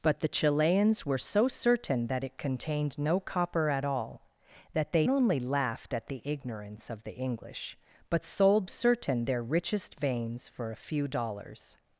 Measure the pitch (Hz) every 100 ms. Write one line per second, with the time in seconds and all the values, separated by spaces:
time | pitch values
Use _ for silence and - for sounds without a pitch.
0 | 160 147 151 - 151 147 156 185 214 220
1 | - 135 - 208 254 - 240 240 - 123
2 | 117 131 131 - 139 131 - 151 147 143
3 | 147 185 - 180 175 165 156 139 139 131
4 | 117 127 _ _ _ - - 156 151 165
5 | 156 277 240 143 123 139 127 113 - 117
6 | - 131 143 147 127 110 104 107 - 110
7 | 110 120 131 117 107 - - - _ -
8 | _ 170 - - 196 208 185 - 240 240
9 | - 120 117 123 117 165 - 208 - -
10 | 139 123 117 120 - - 113 110 - 151
11 | 143 127 117 104 95 110 - - _